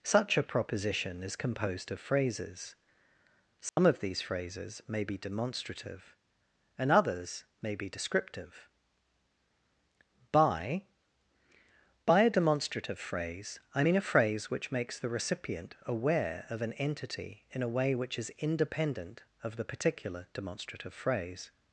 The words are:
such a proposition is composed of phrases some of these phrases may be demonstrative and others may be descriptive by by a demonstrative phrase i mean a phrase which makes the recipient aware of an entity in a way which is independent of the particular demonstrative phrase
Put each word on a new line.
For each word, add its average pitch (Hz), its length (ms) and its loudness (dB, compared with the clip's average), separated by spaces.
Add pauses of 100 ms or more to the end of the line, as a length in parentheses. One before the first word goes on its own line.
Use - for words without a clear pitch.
such 202 340 4
a 143 60 4
proposition 101 760 -2
is 98 140 -6
composed 107 560 -2
of 101 80 -6
phrases 110 720 -2 (840)
some - 260 2
of 165 140 6
these 92 200 -2
phrases 92 680 -6
may 110 160 -2
be 98 120 -2
demonstrative 101 1000 -6 (600)
and 131 160 0
others 110 520 2 (180)
may 107 140 -2
be 98 120 -8
descriptive - 800 -6 (1600)
by 139 540 4 (1200)
by 190 160 10
a 233 80 6
demonstrative 147 680 2
phrase 87 600 -6 (160)
i 139 80 4
mean 165 160 6
a 196 140 0
phrase 107 380 4
which - 220 -4
makes 123 300 -4
the 127 80 -2
recipient 110 680 -4 (100)
aware 117 640 0
of 117 140 -4
an 113 120 -4
entity 117 760 -6
in 127 100 -4
a 120 140 -2
way 131 180 2
which 127 260 -2
is 113 200 -6
independent 151 840 -2 (180)
of 113 140 -6
the 113 80 -4
particular 95 680 -4
demonstrative - 640 -10
phrase 95 560 -4 (220)